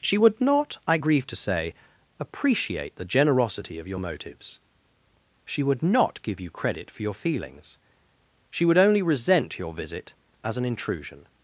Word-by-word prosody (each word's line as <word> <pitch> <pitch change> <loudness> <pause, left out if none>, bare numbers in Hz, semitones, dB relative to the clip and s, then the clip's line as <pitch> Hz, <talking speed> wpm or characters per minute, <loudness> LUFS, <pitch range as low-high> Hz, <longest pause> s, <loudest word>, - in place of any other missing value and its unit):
She 200 - +2
would 220 0 +6
not, 285 +3 +2
I 165 0 +5
grieve 150 -4 +2
to - - -7
say, 85 -4 -2 0.5
appreciate - - -1
the 90 - -9
generosity 120 - +2
of 95 - -12
your 95 -1 -6
motives. 90 -3 -9 0.9
She 145 - -2
would 140 -2 +1
not 220 +9 +3
give 100 -4 -6
you 90 -2 -9
credit - - -4
for - - -16
your 105 -1 -2
feelings. 145 +8 -6 0.7
She 170 - 0
would 170 +1 +5
only 205 +2 +7
resent 160 0 +2
your 80 - -7
visit 85 - -8 0.3
as 110 +2 -3
an 125 - -1
intrusion." 120 -2 -5
135 Hz, 165 wpm, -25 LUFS, -, 0.9 s, only